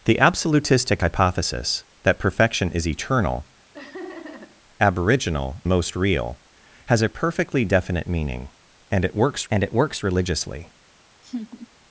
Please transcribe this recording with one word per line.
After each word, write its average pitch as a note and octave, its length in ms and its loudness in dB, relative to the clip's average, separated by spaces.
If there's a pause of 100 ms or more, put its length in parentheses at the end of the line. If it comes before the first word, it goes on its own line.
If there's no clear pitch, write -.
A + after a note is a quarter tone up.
The A2+ 140 4
absolutistic C#3 840 2
hypothesis, F2 840 0 (200)
that F#2 160 2
perfection G2+ 500 2
is E2 160 -2
eternal, D2+ 600 -2 (1300)
aboriginal, F2 880 2
most F2+ 280 2
real, D#2+ 440 0 (480)
has A2+ 140 4
a A2 80 2
perfectly E3 560 -2
definite F2+ 420 0
meaning, C#2 420 -4 (420)
and F#2+ 120 2
it - 120 -2
works B2 360 0
and G#2 120 2
it G2 120 -2
works C3 320 -2
religiously. F2 680 -4 (1160)